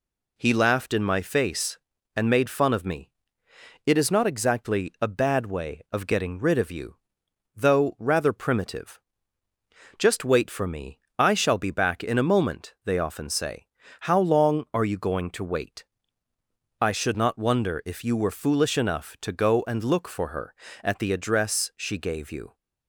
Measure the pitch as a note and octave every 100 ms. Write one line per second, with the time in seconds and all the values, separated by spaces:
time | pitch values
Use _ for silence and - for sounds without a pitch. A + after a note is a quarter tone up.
0 | _ _ _ _ A#2+ A2+ A2+ B2+ - A2
1 | G2+ F#2+ F#2 C#3+ A#2 D2+ - - _ _
2 | _ - A2+ B2 B2+ - C#3 A2 F#2 D2+
3 | - _ _ _ _ - - _ - D3+
4 | C#3 G3 A3+ B2 B2 A#2+ - G#2 F#2 _
5 | A2+ F#2+ C3+ C3+ A2 F#2+ D#2 D2 - G#2
6 | F#2+ G#2 F#2 F2+ D3 D3 F#2 E2+ A#1+ _
7 | _ _ _ _ _ - C#3 C#3 C#3+ -
8 | A#2 D#3+ D3 - - A#2+ F2+ - - -
9 | _ _ _ _ _ _ _ _ - -
10 | G#3+ A3+ B2+ B2+ - - F#2+ D#2 C2 -
11 | _ - D3+ G#3 - G#2+ F#2+ E2+ F#2 E2+
12 | - A#2+ C#3+ G3+ C3 - - _ - F2+
13 | D#2+ - D2+ - D2 G1+ _ _ - -
14 | - F#3 F3+ D3+ D3+ D3+ - A2+ A2 G2+
15 | G2 F#2 F2 - F#2 E2+ A#1+ - _ _
16 | _ _ _ _ _ _ _ _ A2 G#2
17 | B2 G#2+ A#2 - A2 B2 G2 D#2+ - E2+
18 | A#2 A2+ G#2 - C#3+ C#3+ D3+ - A2 D#2
19 | - - - F#2 G#2+ A#2 - A#2 A2+ E3+
20 | - - D#2+ D2+ A#1 _ - - - G2+
21 | G2+ F#2 G2 A2 G#2+ - - - - G2
22 | F2 D#2+ D2 D2 G1+ _ _ _